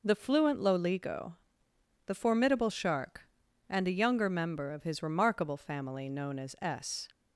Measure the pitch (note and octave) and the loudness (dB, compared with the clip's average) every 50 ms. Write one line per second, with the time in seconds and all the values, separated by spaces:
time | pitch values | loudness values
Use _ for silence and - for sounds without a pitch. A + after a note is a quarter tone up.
0 | - G#3 G#3 - - - C4+ D#4 D#4 D4 C#4+ - G3 G3 F#3+ F3+ F3 F3 F#3+ F#3 | 2 2 0 0 2 4 4 6 6 4 2 4 4 4 4 4 2 0 0 0
1 | - - D#2 C#2+ - - E3+ _ _ _ _ _ _ _ _ _ _ _ _ _ | -2 -6 -6 -6 -8 -10 -14 _ _ _ _ _ _ _ _ _ _ _ _ _
2 | _ - G3 - - A#3 A3+ A3+ B3 C4+ C4+ A#3 A#3 A3 - - - F3+ D#3 C3+ | _ -8 -6 0 2 2 4 4 4 4 4 2 2 -2 -2 0 0 0 0 0
3 | C3 - _ - - _ _ _ _ _ _ _ _ _ G3 F#3+ F#3 F#3 F#3 F#3 | -4 -8 _ -20 -20 _ _ _ _ _ _ _ _ _ -2 0 0 0 2 2
4 | A3 A#3+ B3 A#3 G#3+ F#3+ F#3 E3+ E3 E3+ E3 D3 C#3+ C#3 D3+ D3+ - E3 D3+ - | 2 2 2 2 0 0 0 -2 -2 -2 -4 -6 -6 -6 -8 -6 -6 -6 -6 -4
5 | - D#3 D#3 F3 G#3 A#3 D#3+ - E3+ D3 C#3+ C#3 - - D3 C#3+ C3+ C3 C3 C3+ | -4 -2 0 2 2 2 2 0 -2 -4 -4 -8 -6 -8 -6 -6 -4 -6 -6 -6
6 | C3+ C3+ C#3 C#3+ C#3+ C#3 C#3 C3+ C3+ C3+ - - - F3 C#3 A#2+ - - - - | -6 -6 -4 -4 -4 -4 -4 -6 -8 -8 -10 -6 -4 -4 -4 -4 -6 -8 -8 -8
7 | - - _ _ _ _ _ | -10 -12 _ _ _ _ _